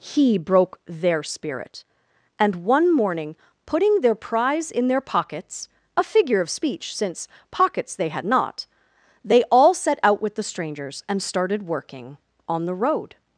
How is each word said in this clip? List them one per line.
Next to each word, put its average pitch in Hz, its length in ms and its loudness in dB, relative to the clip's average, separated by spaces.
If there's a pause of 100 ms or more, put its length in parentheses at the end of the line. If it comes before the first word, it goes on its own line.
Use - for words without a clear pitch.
He 247 360 2
broke 185 480 2
their 165 340 0
spirit. - 640 -10 (540)
And 214 160 2
one 262 380 2
morning, 165 420 0 (320)
putting 403 340 2
their 233 140 4
prize 262 560 -2
in 247 160 -2
their 254 120 0
pockets, - 720 -6 (260)
a 370 80 2
figure 262 380 2
of 165 80 -2
speech, - 460 -6
since 185 320 -6 (240)
pockets - 440 -2
they 165 140 -4
had 147 160 -6
not, 185 440 -2 (580)
they 233 260 4
all 285 240 8
set 302 260 -2
out 208 220 2
with 214 140 -4
the 214 80 -6
strangers 147 640 -8
and 196 120 0
started 190 420 -2
working 139 540 -8 (300)
on 165 180 -2
the 180 120 -4
road. 220 400 -2 (200)